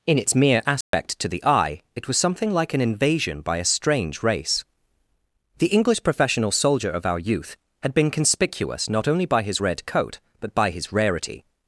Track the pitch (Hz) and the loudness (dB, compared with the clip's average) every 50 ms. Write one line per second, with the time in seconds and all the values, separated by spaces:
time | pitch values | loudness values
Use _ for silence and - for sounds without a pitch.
0 | _ - 160 131 101 - - 127 139 139 127 110 - 143 143 135 - _ - 85 | _ 2 2 2 2 2 4 4 6 6 4 4 2 0 -2 -2 -2 _ -2 -2
1 | - - - _ - 92 87 85 - 143 147 113 82 76 76 - _ _ _ 120 | -2 -4 -8 _ -6 -6 -6 -2 2 2 4 4 2 0 -4 -10 _ _ _ -12
2 | - - 127 - - - 175 - 220 214 196 170 165 - - 135 123 117 107 104 | -6 -4 -2 0 0 0 0 -2 -2 0 0 0 0 0 0 0 0 0 0 0
3 | 135 147 160 156 - - 73 76 73 85 85 85 87 - - - - 151 151 131 | 0 0 2 0 -2 -4 -6 -6 -4 -2 -2 0 0 -2 -2 0 0 0 0 0
4 | 90 78 71 - - 113 107 82 76 - - - - _ _ _ _ _ _ _ | 0 -4 -6 -2 0 0 0 0 -2 -4 -4 -4 -4 _ _ _ _ _ _ _
5 | _ _ _ _ _ _ _ _ _ _ _ _ 160 175 196 214 226 240 226 - | _ _ _ _ _ _ _ _ _ _ _ _ 0 2 4 4 4 4 0 2
6 | _ 175 147 - 143 127 - 123 110 101 - - - 143 143 127 107 98 82 87 | _ -2 2 2 2 2 2 0 0 0 0 2 2 2 2 2 0 -2 -4 -2
7 | - 92 87 87 85 107 110 82 - - - _ _ _ _ _ - - 131 160 | -2 -2 -2 -2 0 -2 -2 -2 -2 -10 -18 _ _ _ _ _ -6 0 2 2
8 | 151 151 - 156 151 - - _ 190 180 - - 95 65 60 - - - 107 110 | 2 2 0 0 0 0 2 _ -2 -4 -2 -6 -6 -6 -4 -6 -4 -2 -2 0
9 | 107 143 156 175 185 - 127 117 101 104 95 - 98 92 85 - - - - 175 | 0 0 0 0 0 0 0 0 0 0 -2 0 0 0 -2 -2 -6 -2 -2 -2
10 | 87 58 - - _ _ _ _ - - _ 117 107 98 85 87 80 - 95 107 | -2 -2 -8 -18 _ _ _ _ -12 -4 _ 0 0 0 0 -6 -10 -2 0 0
11 | 107 104 90 78 - - - - _ _ _ _ _ | 2 2 0 -2 -4 -8 -12 -14 _ _ _ _ _